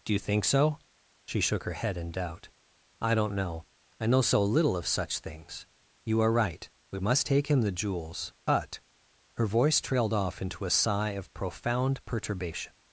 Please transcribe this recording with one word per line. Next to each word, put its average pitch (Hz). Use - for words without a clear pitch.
"Do 107
you 98
think 104
so?" 147
She -
shook 101
her 87
head 98
in 85
doubt. 82
"I 113
don't 107
know; 87
I 113
know 127
so 110
little 113
of 87
such -
things... -
You 110
are 110
right; 110
we -
must 107
take 143
him 139
the 104
jewels, 87
but..." 110
Her 117
voice 120
trailed 117
off 98
into 95
a 92
sigh 107
of 98
profound 127
perturbation. 92